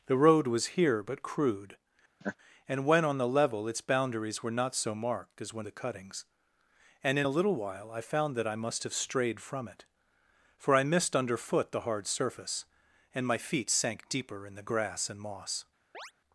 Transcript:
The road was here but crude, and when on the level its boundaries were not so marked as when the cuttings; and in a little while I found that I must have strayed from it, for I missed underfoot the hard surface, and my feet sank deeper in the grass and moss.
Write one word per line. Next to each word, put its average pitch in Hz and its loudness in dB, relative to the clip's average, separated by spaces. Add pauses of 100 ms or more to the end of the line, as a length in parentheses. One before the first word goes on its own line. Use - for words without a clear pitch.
The 131 4
road 156 8
was 117 0
here 131 4
but 131 -8
crude, 101 -2 (920)
and 135 -2
when 160 6
on 143 0
the 123 2
level 123 2
its 113 -4
boundaries 120 -2
were 117 -4
not 123 -2
so 110 -2
marked 110 -6
as 104 -10
when 110 -8
the 104 -10
cuttings; 98 -10 (760)
and 139 2
in 139 2
a 135 2
little 185 2
while 101 -8
I 113 -6
found 151 -2
that 110 0
I 107 -2
must 113 -4
have 117 -6
strayed 117 -2
from 131 -8
it, - -20 (720)
for - 4
I 135 8
missed 165 2
underfoot 127 0
the 107 -4
hard 107 -4
surface, - -4 (480)
and 127 -2
my 117 2
feet - -2
sank - -2
deeper 104 -6
in 98 -16
the 101 -14
grass 104 -2
and 101 -10
moss. 101 -8 (680)